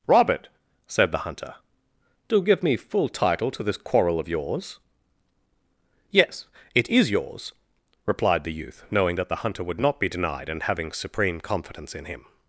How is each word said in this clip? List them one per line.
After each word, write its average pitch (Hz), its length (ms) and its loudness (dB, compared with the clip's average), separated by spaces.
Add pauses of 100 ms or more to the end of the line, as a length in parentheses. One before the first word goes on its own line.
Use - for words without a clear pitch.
"Robert," 165 420 4 (380)
said 95 240 2
the 78 80 -2
hunter, - 360 -8 (720)
"do 214 140 4
give 185 240 2
me 139 120 4
full 170 320 -2
title 107 440 0
to - 120 -8
this 101 140 -2
quarrel 87 420 2
of 78 80 -6
yours?" 82 520 -4 (1300)
"Yes, - 360 4 (280)
it 120 160 0
is 220 200 4
yours," 78 440 -4 (520)
replied 90 380 2
the 82 100 -6
youth, 73 360 -12
knowing 92 260 2
that 90 140 -4
the 85 60 -2
hunter 98 280 -4
would 85 160 -6
not 139 200 0
be 95 80 0
denied, 78 420 -4
and 80 140 -6
having 82 280 -4
supreme 90 480 -4
confidence - 540 -8
in - 120 -12
him. 67 200 -14 (240)